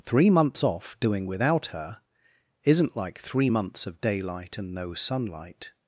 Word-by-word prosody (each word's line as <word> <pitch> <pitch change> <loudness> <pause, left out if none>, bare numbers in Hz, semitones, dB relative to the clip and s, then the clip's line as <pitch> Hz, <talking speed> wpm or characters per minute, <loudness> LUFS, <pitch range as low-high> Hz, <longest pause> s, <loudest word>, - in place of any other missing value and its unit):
Three 150 - +5
months 160 -8 +4
off - - -2
doing 100 -4 0
without 130 +13 +1
her 80 -2 -11 0.6
isn't 155 +1 +4
like - - -6
three 130 0 0
months 110 -5 -1
of 85 -4 -11
daylight 95 -4 -3
and 95 -3 -8
no 90 -1 -8
sunlight. 105 -10 -4
105 Hz, 155 wpm, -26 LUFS, 90-135 Hz, 0.6 s, Three